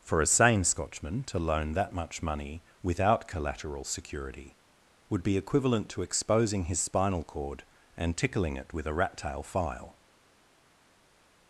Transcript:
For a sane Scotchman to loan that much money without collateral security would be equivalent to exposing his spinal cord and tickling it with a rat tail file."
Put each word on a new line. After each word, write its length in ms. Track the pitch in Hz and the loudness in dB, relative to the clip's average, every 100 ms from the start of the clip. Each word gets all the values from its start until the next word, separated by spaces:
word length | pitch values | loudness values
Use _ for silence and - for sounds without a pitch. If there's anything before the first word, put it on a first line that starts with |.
For 180 | - 85 | 2 4
a 60 | |
sane 380 | 76 - 117 107 | 6 8 8 8
Scotchman 600 | 87 - 71 - 76 107 | 2 0 -4 -8 -6 -6
to 120 | 135 92 | -4 -2
loan 360 | 80 78 78 | 2 2 2
that 200 | 78 - | 0 0
much 300 | 92 80 - | -2 -6 -4
money 400 | 80 76 71 80 - _ | -4 -4 -6 -10 -14 _
without 460 | 90 85 98 113 - | -2 2 4 4 0
collateral 560 | 90 73 - 78 69 | -4 -4 -4 -8 -8
security 760 | 67 - - 73 67 64 69 _ _ _ _ _ _ | -6 -8 -8 -8 -8 -10 -16 _ _ _ _ _ _
would 140 | 104 | -2
be 140 | 104 98 | 2 0
equivalent 520 | - 147 131 113 - | 2 2 4 2 0
to 120 | - | -6
exposing 640 | 87 - - 110 113 101 | -4 -4 2 4 4 0
his 160 | 90 85 | 0 -2
spinal 420 | - 95 98 90 | 0 2 2 0
cord 420 | 76 80 71 69 - _ _ | -4 -8 -8 -8 -16 _ _
and 220 | - 82 82 | -4 -2 0
tickling 400 | 135 113 82 67 | -2 0 -2 -4
it 160 | 65 | -6
with 140 | 80 76 | -6 -4
a 60 | |
rat 220 | 76 95 | 0 0
tail 280 | - 78 71 | -2 -8 -8
file." 560 | 71 98 80 60 - - _ _ _ _ _ _ _ _ _ _ _ _ _ _ | -4 -2 -2 -4 -14 -20 _ _ _ _ _ _ _ _ _ _ _ _ _ _